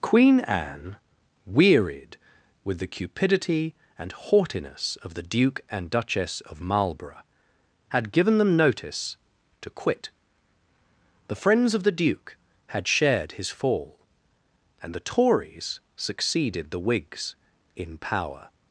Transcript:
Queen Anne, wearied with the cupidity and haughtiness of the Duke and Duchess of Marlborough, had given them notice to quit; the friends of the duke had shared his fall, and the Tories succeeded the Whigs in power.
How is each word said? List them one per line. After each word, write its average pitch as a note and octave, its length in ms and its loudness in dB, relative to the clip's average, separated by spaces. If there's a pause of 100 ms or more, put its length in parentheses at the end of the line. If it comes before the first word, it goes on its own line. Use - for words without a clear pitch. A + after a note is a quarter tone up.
Queen C4 400 6
Anne, E2 560 -6 (480)
wearied G2 720 4 (460)
with F#2+ 160 -4
the - 80 -4
cupidity D#3+ 880 -2 (220)
and E3+ 140 -10
haughtiness - 920 -2
of E2+ 100 -12
the E2+ 80 -8
Duke B2 480 0
and F#2 240 -6
Duchess G#2 500 -4
of D#2 200 -16
Marlborough, F2+ 640 -2 (680)
had A2 240 -2
given G3+ 240 4
them G3+ 180 4
notice C#3+ 600 0 (440)
to - 80 -14
quit; - 400 -4 (1200)
the - 80 -6
friends A3 400 2
of G3 80 -2
the G3+ 80 4
duke - 460 -2 (300)
had G2 200 -6
shared A#2 460 0
his - 160 -8
fall, G#2 500 -4 (840)
and E2+ 140 -10
the F2 80 -8
Tories D3+ 800 0 (160)
succeeded G#2 760 -4
the F2+ 80 -6
Whigs G2 560 -4 (400)
in E2 220 -10
power. D#2 540 -6 (200)